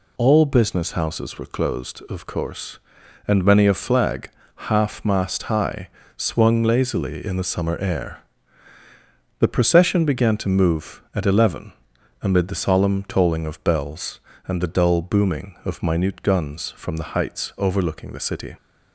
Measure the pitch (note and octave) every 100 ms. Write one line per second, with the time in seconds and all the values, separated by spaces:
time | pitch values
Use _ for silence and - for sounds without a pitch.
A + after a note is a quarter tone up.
0 | _ - B2 D#3 D3 C3 A2 F2+ D#2+ -
1 | D#2+ - C2 - C2+ - D2+ B1+ B1+ -
2 | - F2+ - E2+ C#2 - - - _ _
3 | - - - G2+ F#2 G#2 G2+ F#2+ - B2
4 | F2 C2 - _ _ - - G#2+ G#2 -
5 | G#2 F#2+ F#2 - - G#2+ F2+ - - _
6 | - - - - A2+ A#2 A2+ A#2+ B2+ F#2+
7 | C#2 D2 - F#2 F2+ - E2 E2 F#2+ D#2
8 | A1+ - _ _ _ _ - - - -
9 | _ _ _ _ A2+ - A#2+ E3+ F3+ F3
10 | D3+ B2+ A#2 G#2+ G2 F#2+ F#2 D#2+ - -
11 | _ G#2 G2 G2 A2+ D2 - _ _ _
12 | _ _ G2+ F#2 F2 F2 - F#2+ G2 G2
13 | G2 G2 F2 E2 D#2 - - D#2+ C#2+ D2+
14 | - - _ - - F#2 E2+ F#2 F2 F2
15 | F2 G#2 G2+ D#2 - - G2 - E2 E2
16 | F#2+ - - F#2+ D2 D2 - - - D#2+
17 | E2 F2 D#2 - - - G2 G2 F2 D2+
18 | E2 D2+ - - - D2 _ _ _